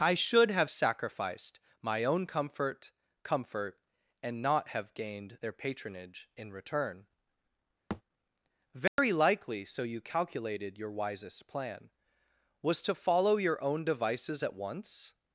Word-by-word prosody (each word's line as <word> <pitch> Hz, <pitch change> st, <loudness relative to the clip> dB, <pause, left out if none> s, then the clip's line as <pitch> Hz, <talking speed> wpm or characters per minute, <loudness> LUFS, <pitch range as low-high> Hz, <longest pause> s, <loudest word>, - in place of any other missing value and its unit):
I 170 Hz, +3 st, +6 dB
should 235 Hz, +6 st, +7 dB
have 165 Hz, -7 st, +4 dB
sacrificed -, -, 0 dB, 0.2 s
my 110 Hz, +1 st, 0 dB
own 175 Hz, +7 st, +3 dB
comfort 145 Hz, -4 st, -3 dB, 0.3 s
comfort 105 Hz, -5 st, -3 dB, 0.4 s
and 120 Hz, -1 st, -5 dB
not 150 Hz, +2 st, +3 dB
have 105 Hz, +1 st, -5 dB
gained 105 Hz, +1 st, -9 dB
their 110 Hz, -2 st, -5 dB
patronage 95 Hz, -9 st, -8 dB
in 110 Hz, -3 st, -12 dB
return." 100 Hz, -, -4 dB, 1.7 s
"Very 195 Hz, -, +3 dB
likely 155 Hz, -, +3 dB
so 130 Hz, -, -3 dB
you 115 Hz, -2 st, -5 dB
calculated 110 Hz, -, -3 dB
your 110 Hz, 0 st, -7 dB
wisest 105 Hz, -1 st, -4 dB
plan -, -, -7 dB, 0.7 s
was 165 Hz, +1 st, +2 dB
to 200 Hz, -, +2 dB
follow 185 Hz, +5 st, +5 dB
your 180 Hz, -6 st, +2 dB
own 150 Hz, +3 st, +1 dB
devices 140 Hz, 0 st, 0 dB
at -, -, 0 dB
once?" 100 Hz, -, -6 dB
130 Hz, 125 wpm, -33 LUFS, 105-165 Hz, 1.7 s, should